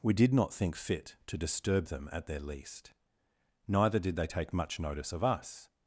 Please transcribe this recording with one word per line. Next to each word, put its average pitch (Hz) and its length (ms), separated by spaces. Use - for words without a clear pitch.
We 110 100
did 120 200
not 120 200
think 85 220
fit - 400
to - 100
disturb 87 480
them 73 240
at 82 160
their 76 140
least, 73 520
neither 101 320
did 87 160
they 82 120
take 80 280
much 87 240
notice 73 340
of 85 120
us. - 460